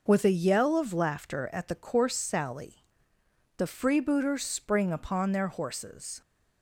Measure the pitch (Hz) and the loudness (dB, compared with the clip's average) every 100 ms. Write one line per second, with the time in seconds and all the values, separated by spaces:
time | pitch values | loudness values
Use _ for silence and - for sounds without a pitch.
0 | - 202 202 185 185 196 277 320 269 170 | 6 6 6 4 4 4 4 2 0 0
1 | 165 143 - 139 131 175 - 170 - 240 | 0 -2 -6 -6 -6 -8 -6 -10 0 2
2 | 254 - - 180 139 127 - - _ _ | 2 -2 -4 -4 -4 -8 -14 -18 _ _
3 | _ _ _ _ _ - 180 - 254 294 | _ _ _ _ _ -4 -4 0 2 2
4 | 294 285 269 277 - - - 208 190 156 | 2 0 0 -2 -4 -8 0 0 2 -2
5 | - 185 196 190 190 - 151 - - - | -4 -2 0 0 -4 -4 -6 -8 -12 -14
6 | - - _ _ _ _ | -14 -14 _ _ _ _